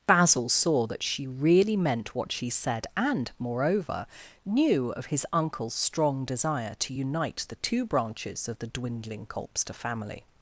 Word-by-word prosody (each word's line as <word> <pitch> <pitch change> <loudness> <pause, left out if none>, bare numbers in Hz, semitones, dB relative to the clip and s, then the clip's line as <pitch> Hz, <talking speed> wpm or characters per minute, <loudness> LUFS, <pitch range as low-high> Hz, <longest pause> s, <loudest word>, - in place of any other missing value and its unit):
Basil 150 -9 +7
saw 125 -5 +5
that 120 - -7
she 140 0 -2
really 170 +11 +4
meant 130 - -1
what - - -4
she 125 - -3
said, 120 -2 +2
and, 255 - 0
moreover, 135 +8 -2 0.4
knew 200 - +2
of 130 - -9
his 145 -3 0
uncle's 155 -9 -2
strong 145 -4 +1
desire 130 -3 -1
to 135 - -1
unite 135 +4 -3
the - - -12
two 245 +2 -1
branches 110 - -2
of 115 -1 -8
the 115 - -8
dwindling 115 -3 -8
Colpster - - -3
family. 110 -3 -8
130 Hz, 155 wpm, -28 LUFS, 120-165 Hz, 0.4 s, Basil